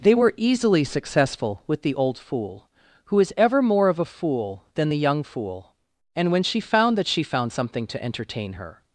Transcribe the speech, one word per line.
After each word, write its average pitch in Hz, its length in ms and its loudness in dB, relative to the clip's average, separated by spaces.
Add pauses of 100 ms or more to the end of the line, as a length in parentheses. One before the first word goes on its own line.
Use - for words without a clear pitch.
They 208 140 6
were 240 200 4
easily 220 480 2
successful 131 840 -2
with 151 160 -4
the 143 100 0
old 131 240 -2
fool, 104 500 -8 (380)
who 202 140 2
is 190 180 2
ever 240 240 4
more 202 260 2
of 170 120 0
a 170 60 0
fool 113 580 -4 (100)
than 151 160 0
the 151 80 0
young 147 280 0
fool; 95 500 -10 (420)
and 175 160 0
when 185 100 2
she 214 200 -2
found 226 340 2
that, 196 100 -2
she - 160 -2
found 123 300 -2
something 117 380 -6
to - 140 -10
entertain 110 520 -8
her. 85 300 -14 (120)